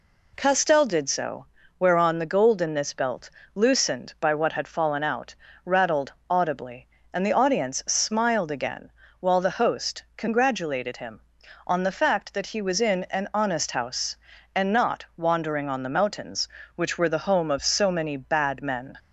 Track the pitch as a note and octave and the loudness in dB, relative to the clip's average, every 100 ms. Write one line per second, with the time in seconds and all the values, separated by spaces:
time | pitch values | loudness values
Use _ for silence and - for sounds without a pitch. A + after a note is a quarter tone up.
0 | _ _ _ - C#4 C4+ - D4+ C4+ E3+ | _ _ _ 0 2 2 4 4 6 2
1 | C#3 - A#2+ A2 - _ - _ F3+ E3+ | 0 -4 -4 -8 -14 _ -20 _ 4 6
2 | E3+ E3 E3 F#3+ A3+ G#3 E3 D3+ C#3+ - | 4 2 0 4 4 4 0 -2 -4 -2
3 | C3+ - - - - F#3+ A#3+ C4 - B2+ | -4 -4 -12 -20 -14 0 2 2 0 -4
4 | B2 - D#3 D3+ D#3+ D#3 C#3+ - D#3+ C#3+ | -8 -2 0 2 0 -2 -6 -2 0 0
5 | D3+ A#2+ B2 - - - F3+ F#3 F3+ D3 | -2 -4 -8 -20 -20 -16 0 2 4 0
6 | C3+ - _ F3+ E3 C#3 B2+ B2 _ _ | -2 -12 _ 0 0 -2 -10 -14 _ _
7 | _ F3+ G3+ A3 C#4 A#3 C3 - - - | _ -2 2 4 4 2 0 -4 -4 -2
8 | - A3 A#3 A3 D#3+ C#3 B2+ - - _ | 0 0 2 0 -2 -4 -4 -6 -16 _
9 | - _ F#3 F3+ F3+ - A3+ B2 - - | -20 _ 2 2 2 2 0 2 -6 -8
10 | _ - A3 A3+ C4+ G3+ E3 C3 B2 - | _ -6 -2 2 2 0 -4 -4 -6 -8
11 | A#2+ G#2+ _ _ - - - F3+ F#3 - | -12 -14 _ _ -20 -16 -2 0 0 2
12 | D4+ G#3 - G3+ F#3 A3 F#3+ G3 A#3 F#3 | 2 2 -2 -8 -6 -4 -2 0 2 0
13 | F#3 G3 G3 G#3 G#3 D#3+ - C3+ A#2+ - | -2 -6 -2 -2 0 -2 -2 -4 -4 -6
14 | - - _ - _ F#3+ G3 A3+ F3+ - | -8 -10 _ -20 _ -2 2 2 0 -2
15 | - - E3 E3 D#3+ D3+ C#3+ C3 C3 D3+ | -12 -2 0 0 0 -4 -2 -4 -2 0
16 | G3+ - F2 G2 - - - - E3 - | 0 -2 -10 -8 -8 -10 -18 -6 -4 0
17 | E3+ D#3 - F#3+ D#3 C#3 - - G3+ F3 | 0 0 2 2 2 -2 -2 0 0 0
18 | D3+ C#3 - D#3 C#3+ C#3 C#3+ B2+ C3+ - | -4 -6 -2 0 0 -2 -4 -6 -8 -18
19 | _ | _